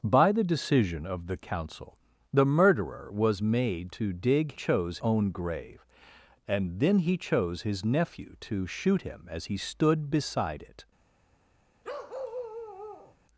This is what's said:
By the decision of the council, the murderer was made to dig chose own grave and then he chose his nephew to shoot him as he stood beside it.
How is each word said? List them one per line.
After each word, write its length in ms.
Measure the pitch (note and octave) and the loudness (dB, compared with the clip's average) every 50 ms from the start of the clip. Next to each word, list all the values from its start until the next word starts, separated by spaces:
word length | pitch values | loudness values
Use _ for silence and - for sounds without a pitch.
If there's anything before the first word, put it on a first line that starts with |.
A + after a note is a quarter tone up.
| - | 0
By 280 | A2 G#2+ C3 D#3 G3 | 4 6 6 6 6
the 120 | G#3 A3+ A3 | 4 2 2
decision 640 | E3+ E3+ C#3+ - - D3 C3 G#2+ F2 E2+ D#2 D#2 | 2 0 -2 0 4 4 4 4 4 0 -4 -4
of 220 | F#2+ F#2 F2+ E2+ | -4 -6 -6 -4
the 100 | F2 F#2 | -6 -6
council, 600 | - - - G2+ F2 D#2+ D2+ - - - - - _ _ _ _ _ _ _ - | -6 -4 -6 -4 -4 -4 -6 -10 -14 -16 -16 -16 _ _ _ _ _ _ _ 2
the 120 | C#3 C#3 | 4 4
murderer 640 | C#3 C#3+ D#3+ F#3 G3+ F3 A2 F2 C2+ - - - - | 4 6 6 6 6 6 4 0 -4 -6 -10 -12 -8
was 320 | G2 G#2 A2 A2 G#2+ F2+ | -2 2 2 2 2 2
made 500 | G#2+ A2 A2+ A#2+ B2+ A#2 F#2 E2 F2+ F#2 - | 2 2 2 2 2 0 -2 -4 -6 -8 -6
to 200 | - A#2 G2+ F#2 | -4 -4 -4 -4
dig 400 | F2+ G2 A#2+ C3+ D3 D#3+ D3 - | 0 2 2 2 2 2 -2 -6
chose 440 | - - - C#3+ G2+ F2 F2 F2 - | -6 -2 0 2 2 2 -2 -4 -2
own 320 | - A2+ A2 A2 G#2 G2 | 0 2 2 4 2 0
grave 540 | E2 F2+ F2 E2+ E2 C#2+ - A#2+ - - _ _ _ _ - - - - - _ _ _ _ | 0 -2 -4 -4 -4 -4 -6 -12 -18 -20 _ _ _ _ -20 -20 -20 -20 -20 _ _ _ _
and 360 | - G2+ G2+ G2 F2 E2+ F#2+ | -2 0 0 0 -2 0 2
then 180 | B2+ F3 G#3 G3+ | 2 4 4 4
he 180 | D#3+ E3 F#3 | 4 2 0
chose 440 | F3 - - E3 B2+ F#2+ E2+ F2 - | -2 0 0 2 2 2 0 -2 -4
his 240 | - G#2+ G2+ F#2 G2 | -2 -2 -2 0 0
nephew 500 | A2 B2 D#3 F3 - - - - - - - | 2 2 2 0 0 -4 -14 -14 -14 -16 -20
to 260 | - - G#2+ G2 F#2 | -8 -4 -4 -4 -2
shoot 360 | F2+ - - - F#3+ G3 F3+ - | -4 -6 -2 0 0 0 0 -2
him 260 | - - - D#2+ E2 | -8 -12 -12 -12 -10
as 140 | D#2+ E2 - | -8 -8 -6
he 120 | - G2+ | -6 -6
stood 540 | F#2+ - - - _ D#3 D#3 D#3+ D#3 D3+ C#3+ | -6 -6 -10 -2 _ 4 4 4 2 0 -2
beside 500 | D3 D3+ - - - C3 G#2 E2 D2+ D2 | -2 -2 -2 -2 -2 -2 -2 -2 -4 -8
it. 240 | - - - - - _ _ _ _ _ _ _ _ _ _ _ _ _ _ _ _ _ _ _ _ - C#5+ C#5+ - - - C5+ C5+ A4+ A4+ B4+ A#4+ A4+ G#4+ A#4 A4+ G#4+ F#4+ F#4 G#4+ G#4+ G4 - G4 F#4+ - _ _ _ _ | -12 -18 -20 -20 -20 _ _ _ _ _ _ _ _ _ _ _ _ _ _ _ _ _ _ _ _ -10 -10 -10 -10 -10 -8 -8 -8 -8 -8 -8 -10 -8 -10 -12 -12 -14 -14 -14 -14 -14 -16 -18 -20 -20 -20 _ _ _ _